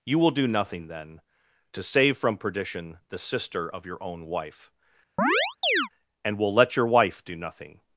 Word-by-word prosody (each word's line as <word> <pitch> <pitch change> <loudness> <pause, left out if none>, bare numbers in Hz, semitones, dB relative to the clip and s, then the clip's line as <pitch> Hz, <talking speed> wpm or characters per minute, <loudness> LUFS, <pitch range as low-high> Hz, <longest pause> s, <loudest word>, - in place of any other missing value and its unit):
"You 140 +6 0
will 165 0 +5
do 140 -3 +1
nothing, 100 -7 -3
then, 80 0 -14 0.5
to - - -8
save 135 0 +4
from 110 - 0
perdition 85 -2 -7
the - - -10
sister - - -4
of - - -12
your - - -11
own 85 -2 -10
wife; 80 -2 -9 1.5
and 105 -1 -2
will 105 -1 0
let 125 +2 +5
your 120 -2 +3
wife 120 0 +3
do 90 - -10
nothing?" 80 -1 -13
100 Hz, 165 wpm, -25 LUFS, 85-120 Hz, 1.5 s, will